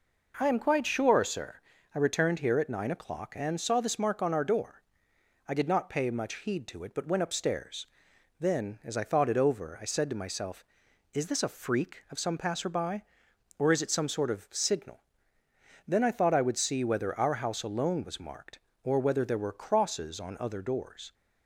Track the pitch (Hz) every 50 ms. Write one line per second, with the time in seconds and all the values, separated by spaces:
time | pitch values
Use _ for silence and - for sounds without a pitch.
0 | _ _ _ _ _ _ - - 262 285 254 226 - 294 302 302 247 - - -
1 | 269 262 220 139 101 - - 98 73 - - - _ _ _ _ _ _ _ 156
2 | 143 139 - - 160 165 170 156 143 120 117 143 156 - 123 98 101 123 180 -
3 | - - 80 76 104 - - 131 139 151 165 165 - - 233 247 233 214 - -
4 | 214 214 202 - 190 170 160 156 147 139 220 208 - - - - _ _ _ _
5 | _ _ _ _ _ _ _ _ _ - 143 147 143 147 185 175 - - - 151
6 | 131 123 117 120 110 - - - - 214 202 170 117 - - 85 87 104 _ 147
7 | 135 147 180 190 175 156 - - - 151 104 71 - - - - - _ _ _
8 | _ _ _ _ _ _ _ _ 151 185 180 131 107 101 107 110 - 120 110 113
9 | 107 - - 151 143 120 113 123 131 143 131 104 87 78 82 - 110 - - -
10 | 151 147 123 104 95 95 - - 104 95 90 - - _ _ _ _ _ _ _
11 | _ _ _ 143 151 175 - - - - - - - - 123 123 - - - -
12 | _ _ 143 - - 180 165 160 - 175 170 - - 185 170 175 170 170 196 208
13 | - _ _ _ _ _ _ _ _ _ - - 143 156 165 156 156 - - 170
14 | 151 143 - - 147 123 110 101 - _ - - - - 208 - - - 58 _
15 | _ _ _ _ _ _ _ _ _ _ _ _ _ - - - _ - 165 214
16 | 247 240 - - 185 170 165 143 127 127 117 - - - 143 131 123 113 113 104
17 | 107 98 - - 117 147 147 117 120 117 110 - - 110 104 113 135 170 185 160
18 | 110 90 - - 87 73 - - - - - - _ _ _ _ _ 127 135 135
19 | 127 139 131 135 127 113 123 107 104 101 - - - - 208 220 208 - - -
20 | 80 78 80 - 92 90 101 - 123 113 107 98 95 127 131 123 - - - -
21 | - - _ _ _ _ _ _ _